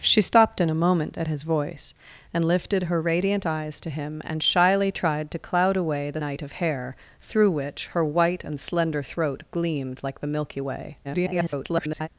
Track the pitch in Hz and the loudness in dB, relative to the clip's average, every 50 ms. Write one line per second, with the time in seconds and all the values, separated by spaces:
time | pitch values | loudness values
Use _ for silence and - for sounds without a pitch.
0 | - - - 220 202 - - 226 220 220 - - 175 160 156 160 165 180 185 170 | 4 4 4 4 4 6 6 6 6 6 4 0 2 2 2 2 4 4 4 2
1 | 151 - - - 165 160 156 143 151 160 160 151 143 165 - - - - - _ | 0 -2 -4 -4 -2 -2 -2 -4 -2 -2 0 0 0 -4 -8 -10 -14 -16 -18 _
2 | - - - - - - - 175 165 165 175 185 - - 202 190 180 160 175 165 | -20 -20 -20 -20 -20 -4 -2 0 2 4 2 2 2 0 -2 0 0 0 0 0
3 | 160 170 165 175 185 196 202 196 - 170 156 156 156 151 151 - - 160 135 156 | 2 2 0 2 2 0 0 0 0 -2 -2 -2 -4 -6 -8 -8 -8 -6 -6 -4
4 | 143 151 156 156 - - 151 156 - - - 180 175 185 196 196 196 196 196 - | -6 -6 -6 -8 -6 -6 -4 0 0 2 4 6 6 6 6 4 2 0 0 0
5 | - 165 151 151 156 151 - 160 - - - 175 180 190 190 190 175 160 147 143 | 0 0 0 0 -4 -4 -6 -8 -6 0 2 2 2 4 2 2 0 0 0 -2
6 | 143 147 143 156 147 147 143 135 143 143 - - 180 165 147 131 123 127 131 - | -2 -4 -4 -4 -4 -4 -4 -6 -8 -10 -6 -2 -2 0 0 -2 -4 -8 -10 -12
7 | - - - _ - - - 220 214 202 165 147 135 143 - - - - - 175 | -20 -20 -20 _ -20 -2 4 4 4 4 4 0 -2 -4 -6 -8 -12 -4 0 0
8 | 160 151 147 170 170 175 180 180 - - 151 139 - - 180 170 165 165 151 147 | 0 2 4 2 2 2 2 -2 -4 -6 -6 -6 -6 -2 0 0 0 2 0 -2
9 | 135 - - - 165 147 135 - - _ - 170 170 170 160 143 135 131 127 127 | -4 -4 -2 -2 0 0 -2 -6 -10 _ -2 -2 0 0 0 -2 -2 -4 -6 -6
10 | - 135 135 - - 147 147 151 151 - - 139 139 139 123 - - - - - | -6 -8 -6 -4 -4 -2 -2 -2 -4 -4 -4 -6 -4 -4 -6 -6 -8 -10 -14 -10
11 | _ 139 143 180 180 180 180 175 170 - - 139 - - 165 165 - 151 156 - | _ -4 -2 0 0 0 0 -2 -2 -2 -2 -6 -4 -2 -2 -2 -2 -2 -4 -4
12 | 156 160 _ | -6 -8 _